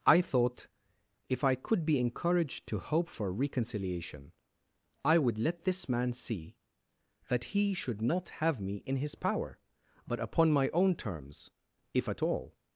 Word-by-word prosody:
I 175 Hz, -, +9 dB
thought, 125 Hz, -6 st, 0 dB, 0.6 s
if 130 Hz, -, -1 dB
I 135 Hz, -1 st, +5 dB
could 165 Hz, -, 0 dB
be 155 Hz, -4 st, +3 dB
encouraged 165 Hz, +6 st, 0 dB
to 105 Hz, -, -2 dB
hope 160 Hz, -, 0 dB
for 100 Hz, -4 st, -3 dB
reconciliation, 95 Hz, -, -3 dB, 0.7 s
I 160 Hz, +2 st, +7 dB
would 120 Hz, -9 st, +2 dB
let 165 Hz, +9 st, -1 dB
this 185 Hz, 0 st, 0 dB
man 125 Hz, -1 st, +1 dB
see, 110 Hz, -9 st, -3 dB, 0.7 s
that 125 Hz, -1 st, +1 dB
he 200 Hz, -1 st, +1 dB
should 120 Hz, -, -3 dB
not 165 Hz, +10 st, 0 dB
have 160 Hz, -5 st, 0 dB
me 100 Hz, +1 st, -4 dB
in 135 Hz, 0 st, 0 dB
his 145 Hz, +2 st, -2 dB
power, -, -, -2 dB, 0.5 s
but -, -, -2 dB
upon 165 Hz, -1 st, +3 dB
my 140 Hz, -2 st, +4 dB
own 185 Hz, +2 st, +4 dB
terms, 75 Hz, -, -6 dB, 0.4 s
if -, -, +1 dB
at -, -, -4 dB
all. -, -, -1 dB
130 Hz, 160 wpm, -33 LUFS, 110-165 Hz, 0.7 s, I